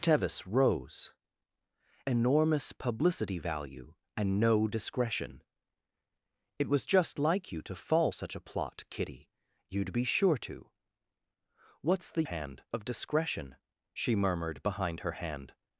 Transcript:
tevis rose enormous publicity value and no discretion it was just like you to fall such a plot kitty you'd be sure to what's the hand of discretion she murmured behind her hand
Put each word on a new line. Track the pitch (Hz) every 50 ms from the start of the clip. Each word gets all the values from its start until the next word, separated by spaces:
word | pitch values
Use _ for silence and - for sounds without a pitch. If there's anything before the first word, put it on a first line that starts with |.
tevis | - 165 156 127 95 82 - - -
rose | 92 101 127 135 123 92 69 64 - - - - - _ _ _ _ _ _ _ _ _ _ _ _ _ _ _ _ _ _ _
enormous | 135 123 117 117 123 139 151 156 160 156 147 - -
publicity | - _ - 127 113 113 151 180 170 - - 92 95 85
value | 78 85 78 76 73 69 69 64 64 76 - _ _ _ _
and | - 107 98 95 101
no | 113 113 113 107 110
discretion | 107 104 110 - - - 127 123 113 - - 73 64 65 65 _ _ _ _ _ _ _ _ _ _ _ _ _ _ _ _ _ _ _ _ _ _ _ _
it | 143 101
was | 139 135 -
just | - - 190 170 - - -
like | 143 156 180 196 - -
you | - 80
to | - - 95
fall | - - - 156 165 165 113
such | - - 98 87 -
a | 87
plot | _ - - 95 76 65 _ - - _
kitty | - - 95 - 67 67 - _ _ _ _ _ _ _ _ _
you'd | 95 98 98 98
be | 87 120 123
sure | - - - 196 185 151
to | - - - 76 67 - _ _ _ _ _ _ _ _ _ _ _ _ _ _ _ _ _ _ _ - - _ _
what's | - 147 185 180 - -
the | - 165
hand | 160 - 87 80 76 - 67 - _ _
of | - 113 107
discretion | 123 120 - - - 147 151 165 - - - 71 65 - _ _ _ _ _ _ _
she | _ - - 127 113
murmured | 101 98 95 90 85 85 82 78 73
behind | _ 104 98 104 95 87 82 80
her | - 90
hand | 80 - 87 80 76 71 67 - - _ _ _ _